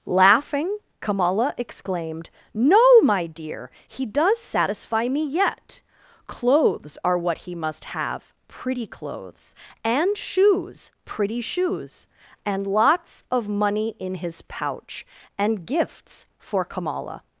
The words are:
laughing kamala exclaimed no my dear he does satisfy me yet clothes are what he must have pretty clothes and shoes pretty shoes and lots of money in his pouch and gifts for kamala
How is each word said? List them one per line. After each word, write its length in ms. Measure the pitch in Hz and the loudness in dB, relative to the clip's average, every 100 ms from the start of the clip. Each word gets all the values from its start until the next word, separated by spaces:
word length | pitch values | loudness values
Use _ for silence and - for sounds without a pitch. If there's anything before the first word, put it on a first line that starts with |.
laughing 720 | - 180 190 240 - 285 339 415 _ _ | 0 6 6 6 2 -4 -2 -4 _ _
kamala 540 | - 202 180 190 262 - | -2 0 2 2 0 -2
exclaimed 720 | 240 - - 180 165 160 165 _ _ | -8 -8 -4 -4 -4 -6 -10 _ _
no 480 | 214 262 403 523 480 | 0 4 6 8 8
my 260 | 285 196 170 | 8 2 -2
dear 420 | 160 156 113 123 - _ | -8 -8 -8 -12 -18 _
he 180 | - | -8
does 340 | 247 269 339 453 | -2 2 2 2
satisfy 680 | - - 165 208 - 226 240 | 0 0 0 -2 -4 -2 0
me 160 | 277 | -2
yet 580 | 302 302 403 - - - _ _ _ _ - | -2 0 -2 -2 -16 -18 _ _ _ _ -18
clothes 720 | - 240 294 247 170 147 - | -2 2 4 4 0 -10 -4
are 140 | 175 180 | 0 0
what 220 | 170 160 | 0 -4
he 140 | - | -6
must 320 | 175 156 156 | -4 -4 -6
have 480 | - 165 135 127 _ _ _ | -8 -6 -4 -6 _ _ _
pretty 400 | - 254 254 220 | -8 -6 -4 -6
clothes 680 | - 147 120 95 - - - - - | -8 -10 -8 -12 -16 -18 -18 -20 -6
and 340 | 226 247 370 415 | -2 0 0 -2
shoes 760 | - - 415 285 - - - _ | -2 4 4 4 -2 -12 -18 _
pretty 360 | - - 202 240 | -12 -4 -2 -2
shoes 680 | 226 - 359 185 139 - - _ - - | -4 -2 0 -2 -6 -12 -16 _ -20 -8
and 200 | - 196 | -4 -2
lots 580 | 196 202 240 349 - - _ | 0 4 4 2 -2 -14 _
of 180 | 254 208 | -2 0
money 480 | 202 208 208 226 - | 0 0 0 -2 -4
in 160 | 185 | -6
his 260 | 185 170 160 | -4 -6 -8
pouch 640 | - - 147 131 - - - - - - | -14 -6 -4 -6 -10 -14 -14 -20 -16 -2
and 280 | 208 214 | 0 0
gifts 600 | 165 302 - - - - - _ | -2 0 0 -4 -16 -16 -16 _
for 260 | - 196 | -4 -2
kamala 560 | 175 - 170 135 107 - _ _ | -2 -4 -4 -6 -8 -12 _ _